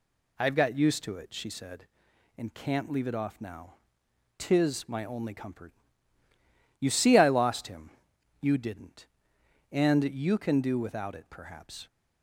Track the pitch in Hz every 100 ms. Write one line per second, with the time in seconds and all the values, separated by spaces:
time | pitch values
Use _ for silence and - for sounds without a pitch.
0 | _ _ _ _ 131 139 135 131 151 -
1 | - 92 - - 110 - 92 90 92 _
2 | _ _ _ - 113 - - 139 180 139
3 | 123 117 107 - 98 82 87 _ _ _
4 | _ _ _ _ - 180 165 127 - 113
5 | 107 120 113 101 104 - 85 _ _ _
6 | _ _ _ _ _ _ _ _ 135 -
7 | 247 233 151 131 120 - - 87 80 _
8 | _ _ _ _ 143 143 117 95 95 -
9 | - _ _ _ _ _ _ 139 147 147
10 | 139 131 151 208 - 139 131 127 113 110
11 | 101 90 - - 87 82 - - - _
12 | _ _